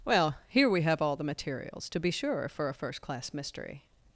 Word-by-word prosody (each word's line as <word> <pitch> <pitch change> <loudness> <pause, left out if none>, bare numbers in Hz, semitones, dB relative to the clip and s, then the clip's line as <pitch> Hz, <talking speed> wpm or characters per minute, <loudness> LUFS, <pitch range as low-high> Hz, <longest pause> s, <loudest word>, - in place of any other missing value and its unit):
Well, 155 -4 +5
here 270 +2 +7
we 185 -7 +4
have 160 0 +3
all 150 -2 +2
the 150 - -7
materials, 145 -2 -5
to 180 - -2
be 175 +1 +2
sure, 280 - -1
for 150 -3 -3
a - - -4
first 130 - -7
class 135 0 -7
mystery 140 0 -9
155 Hz, 215 wpm, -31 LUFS, 145-175 Hz, -, here